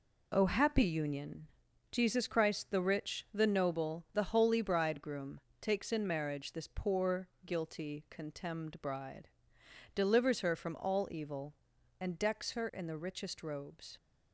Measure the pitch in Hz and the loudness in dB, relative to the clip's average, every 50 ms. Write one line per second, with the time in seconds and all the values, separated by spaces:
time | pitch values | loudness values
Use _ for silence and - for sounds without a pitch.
0 | _ _ _ _ _ _ - 190 190 180 170 208 277 294 - - 233 175 156 160 | _ _ _ _ _ _ 4 4 4 4 4 4 2 6 6 4 4 6 4 0
1 | 151 147 143 139 147 147 151 156 156 - - _ _ _ _ _ _ _ - 240 | 0 0 -2 -4 -6 -10 -12 -12 -14 -18 -20 _ _ _ _ _ _ _ 0 2
2 | 240 220 - 254 226 - - 226 214 208 202 - - _ - 190 180 190 196 202 | 2 4 2 0 -2 2 2 4 4 4 2 -2 -6 _ -2 0 2 2 2 2
3 | - - - - - _ - 202 220 214 202 190 185 175 165 165 160 156 160 170 | 0 -4 -8 -8 -10 _ 0 2 2 4 4 4 4 2 2 0 -2 -2 -4 -6
4 | - _ - 208 202 - - 226 226 226 226 233 208 190 180 165 160 156 156 151 | -10 _ -2 -2 0 4 6 6 6 6 4 2 2 2 2 2 2 2 0 -4
5 | - 151 143 143 139 139 147 143 _ _ _ _ - 214 214 202 - - 233 220 | -6 -8 -6 -6 -6 -8 -10 -12 _ _ _ _ -2 -2 -2 -2 -2 -4 -2 -2
6 | 208 190 170 156 151 147 143 143 - - - 165 156 - _ - - 208 190 185 | 0 0 0 0 0 -2 -4 -4 -6 -8 -8 -8 -10 -6 _ -4 0 0 2 2
7 | 185 185 185 185 185 _ _ _ - 180 180 165 160 160 - - 160 147 147 147 | 2 2 0 0 -4 _ _ _ -6 -4 -2 -2 -2 -4 -6 -8 -6 -6 -6 -8
8 | - _ - - 156 151 - - - 175 165 165 160 156 151 156 - 143 135 135 | -10 _ -12 -10 -10 -10 -8 -6 -6 -4 -4 -4 -6 -6 -8 -6 -6 -4 -4 -4
9 | 135 135 - - - - _ _ _ _ _ _ - - - - - - - - | -6 -10 -12 -14 -16 -20 _ _ _ _ _ _ -20 -20 -20 -20 -20 -8 -2 0
10 | 196 196 220 247 240 262 233 - - 175 165 - - 170 165 - - 190 190 196 | 2 6 6 6 6 4 2 2 0 -2 -2 -2 -4 -6 -6 -4 -2 0 0 0
11 | 196 - - 160 151 143 147 139 139 147 - _ _ _ _ _ _ _ _ _ | 0 -2 -4 -8 -6 -6 -6 -8 -8 -10 -14 _ _ _ _ _ _ _ _ _
12 | 185 185 170 - 208 214 214 - - - - 240 226 - - - 175 165 160 151 | -6 -6 -2 0 0 0 0 -2 -8 -8 -6 -6 -6 -6 -6 -6 -6 -6 -6 -6
13 | 160 185 - - - 180 - - - 160 147 143 143 147 160 - - - - - | -6 -8 -6 -6 -8 -8 -8 -8 -6 -6 -6 -6 -8 -10 -16 -18 -18 -18 -18 -20
14 | _ _ _ _ _ _ | _ _ _ _ _ _